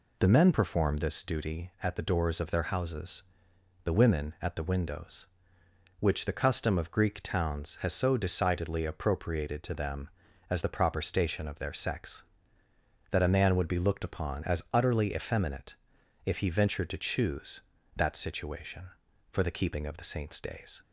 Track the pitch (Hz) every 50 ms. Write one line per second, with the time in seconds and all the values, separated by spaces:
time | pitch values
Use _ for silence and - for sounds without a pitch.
0 | _ _ _ _ 107 92 107 139 180 185 - - 98 - - 85 80 76 76 71
1 | 71 76 - - - - 85 78 80 80 80 82 87 92 _ _ - 92 - -
2 | 82 - 92 85 85 85 80 - 85 80 - 85 80 - 92 92 87 82 85 76
3 | 78 - - - - _ _ _ _ _ _ _ _ _ _ _ _ 85 82 95
4 | 120 120 90 73 71 78 - _ - 87 - - 78 85 92 92 87 76 73 78
5 | 82 - - - - _ _ _ _ _ _ _ _ _ _ _ _ _ _ -
6 | - 101 95 - - - - - - 131 127 - - 117 98 87 82 - - 110
7 | 107 104 - - - - - 92 82 78 73 73 67 - - - - 87 - -
8 | - 131 135 117 95 90 - - 98 90 87 85 85 - 82 82 80 78 78 _
9 | - 110 95 - - 85 82 78 76 71 73 73 - - 82 76 73 71 69 71
10 | 71 - - _ _ _ _ _ _ _ 90 87 - 90 - - 95 82 - 78
11 | - - - 95 87 80 - - 78 76 73 - 69 73 - - - 90 76 -
12 | - - - - - _ _ _ _ _ _ _ _ _ _ _ _ _ _ _
13 | _ _ - 92 90 87 95 95 98 95 92 90 90 82 90 87 87 101 - -
14 | - - - - 80 71 69 71 76 87 90 82 - _ - 120 120 127 120 113
15 | 107 101 - - - - 120 110 90 76 69 67 - - - _ _ _ _ _
16 | _ _ _ _ - 95 95 - 104 92 82 104 104 101 - - 90 - 80 78
17 | - - - - 120 87 69 69 - - - - _ _ _ _ _ _ _ -
18 | 82 78 - - - - - - - 76 73 73 78 - - - 92 90 - _
19 | _ _ _ _ _ _ - - 90 87 - - 98 80 - 76 76 73 76 -
20 | - - - 80 73 73 - - - - - - - - - - - _